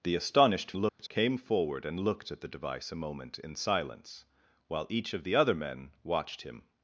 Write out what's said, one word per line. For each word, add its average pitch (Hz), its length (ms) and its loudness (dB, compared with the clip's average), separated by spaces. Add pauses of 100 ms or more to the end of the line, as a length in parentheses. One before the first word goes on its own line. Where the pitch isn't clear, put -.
The 87 120 2
astonished 101 600 4
looked 101 320 -2
came 120 280 2
forward 80 480 0
and 80 140 -4
looked 101 320 0
at 73 80 -8
the - 80 -10
device 69 460 -8
a 82 80 -6
moment 71 380 -8
in 78 160 -10
silence, - 680 -2 (440)
while 78 200 -2
each 110 240 -2
of 85 120 -6
the 92 100 2
other 131 200 6
men 67 360 -8 (120)
watched 80 380 0
him. 58 240 -14 (180)